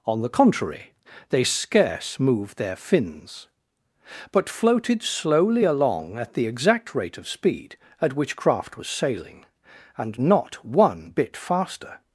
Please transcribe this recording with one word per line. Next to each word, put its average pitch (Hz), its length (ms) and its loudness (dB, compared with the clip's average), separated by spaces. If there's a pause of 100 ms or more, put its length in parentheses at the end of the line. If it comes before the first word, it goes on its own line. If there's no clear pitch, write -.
On 113 160 -2
the 117 80 -4
contrary, - 640 2 (360)
they 131 140 2
scarce - 760 0
moved 120 380 0
their 95 180 -4
fins; 87 720 -2 (840)
but - 180 2
floated 233 540 0
slowly 190 640 2
along 113 540 0
at 117 160 -8
the 127 120 0
exact 143 500 0
rate 92 220 -4
of - 100 -16
speed - 480 -4 (240)
at 143 140 0
which 143 220 -4
craft - 420 -2
was - 100 -12
sailing, - 580 -6 (520)
and 110 220 -8
not 165 440 2
one 98 480 2
bit - 260 -2
faster. - 640 -6 (140)